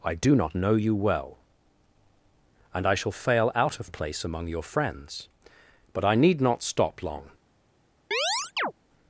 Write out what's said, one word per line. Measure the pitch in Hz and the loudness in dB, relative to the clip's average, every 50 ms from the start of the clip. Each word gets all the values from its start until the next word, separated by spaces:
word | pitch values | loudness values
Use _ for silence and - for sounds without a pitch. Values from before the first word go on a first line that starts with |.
| - | -2
I | 85 85 | -4 -4
do | 82 - 131 143 | 0 4 4 4
not | 123 85 82 - | 4 4 0 -2
know | 90 90 101 110 | 0 2 2 2
you | 110 107 110 110 | 4 2 2 0
well, | 101 101 104 90 73 67 65 - _ _ _ _ _ _ _ _ _ _ _ _ _ _ _ _ _ _ _ _ _ _ _ _ _ _ _ - | 2 2 0 0 0 -2 -8 -16 _ _ _ _ _ _ _ _ _ _ _ _ _ _ _ _ _ _ _ _ _ _ _ _ _ _ _ -6
and | 92 92 | -2 2
I | 95 98 | 2 0
shall | 98 - 107 | 2 0 -4
fail | - - - 135 123 117 110 117 - | -6 -4 0 2 2 4 2 2 2
out | 117 127 156 - - | 2 0 0 -2 -6
of | - - | -12 -14
place | - - 80 76 76 - - | -8 -6 -6 -6 -6 -6 -6
among | 87 82 80 85 | -6 -6 -6 -6
your | 82 82 82 78 | -6 -6 -6 -8
friends, | - - 147 151 107 69 69 71 - - - - _ _ _ _ - _ - _ _ _ _ _ _ _ | -4 -2 -2 -2 -2 -4 -8 -14 -14 -16 -16 -16 _ _ _ _ -20 _ -20 _ _ _ _ _ _ _
but | 95 95 | 0 2
I | 101 110 | 4 4
need | 113 143 180 185 147 | 6 6 4 4 4
'not | 131 123 120 - - | 2 0 0 0 -4
stop | - - - 101 80 - - 92 | -4 0 0 0 0 0 -8 -8
long. | 80 73 71 69 71 - _ _ _ _ _ _ _ _ _ _ _ _ _ _ _ 403 480 587 698 855 1017 1077 1077 1077 740 - 698 - _ _ _ _ _ _ | -8 -8 -8 -14 -18 -20 _ _ _ _ _ _ _ _ _ _ _ _ _ _ _ -4 -2 -2 -2 -2 -4 -6 -8 _ -6 -6 -6 -6 _ _ _ _ _ _